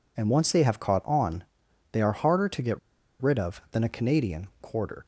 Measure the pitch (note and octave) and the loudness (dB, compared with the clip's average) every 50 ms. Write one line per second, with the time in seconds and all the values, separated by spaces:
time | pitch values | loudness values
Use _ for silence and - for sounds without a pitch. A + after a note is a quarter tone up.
0 | _ _ _ - A2 G#2 B2 D3+ D#3+ - - F3 D3 A#2+ G#2+ - - - G2 F#2+ | _ _ _ -2 0 2 2 2 2 2 2 4 4 4 2 0 0 0 0 0
1 | - - D3 D3 A#2+ E2+ E2 F2 - _ _ _ _ _ _ _ _ _ - A2 | 0 0 0 0 0 -2 -4 -8 -10 _ _ _ _ _ _ _ _ _ -2 0
2 | G#2+ G#2 G#2+ - - D3+ F3 F#3 G3+ G3 - - B2+ A#2 G#2 - _ _ _ _ | 0 0 0 2 2 2 2 2 0 -2 -4 -4 -4 -4 -4 -4 _ _ _ _
3 | _ _ _ _ B2+ C3+ C#3+ A#2 F#2 F2 - - _ _ - A2+ A2+ A2 - - | _ _ _ _ 0 0 2 2 -2 -4 -6 -10 _ _ -2 -2 -2 -2 -2 -2
4 | A#2 A#2+ D3+ D#3+ C3 F#2+ D#2+ D#2 F#2+ G2 _ _ - - - A2+ G#2 - - - | -2 0 0 0 0 -2 -6 -8 -10 -12 _ _ -18 -8 -6 -6 -4 -4 -8 -14
5 | - | -14